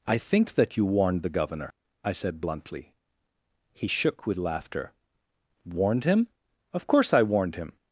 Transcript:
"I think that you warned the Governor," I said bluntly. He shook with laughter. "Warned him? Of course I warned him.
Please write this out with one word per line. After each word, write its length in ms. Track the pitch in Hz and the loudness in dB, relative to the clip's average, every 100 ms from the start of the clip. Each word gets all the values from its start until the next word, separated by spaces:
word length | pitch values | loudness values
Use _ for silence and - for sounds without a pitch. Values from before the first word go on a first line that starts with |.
| - | -2
"I 100 | 117 | -4
think 380 | - 202 220 | 2 2 2
that 220 | - 113 - | 2 2 2
you 80 | |
warned 380 | 98 98 92 90 | 2 4 2 2
the 80 | 87 | -2
Governor," 400 | 82 76 78 71 _ _ _ | -2 -4 -6 -12 _ _ _
I 80 | 104 | -4
said 300 | 98 95 80 | -2 -4 -4
bluntly. 520 | 85 78 - 71 73 _ _ _ _ _ _ _ _ | -6 -6 -10 -14 -14 _ _ _ _ _ _ _ _
He 140 | _ 104 | _ -4
shook 400 | - 160 - - | 0 -2 -2 -4
with 100 | 90 | -2
laughter. 560 | 87 80 - 78 - _ _ _ _ _ _ _ | -2 -4 -6 -8 -8 _ _ _ _ _ _ _
"Warned 400 | 87 85 98 120 | -10 0 0 2
him? 240 | 139 208 233 _ _ _ _ | 2 0 0 _ _ _ _
Of 140 | 180 - | -10 2
course 280 | 294 - | 2 4
I 80 | 135 | 4
warned 340 | 110 104 92 82 | 4 2 0 -6
him. 220 | 82 _ _ | -12 _ _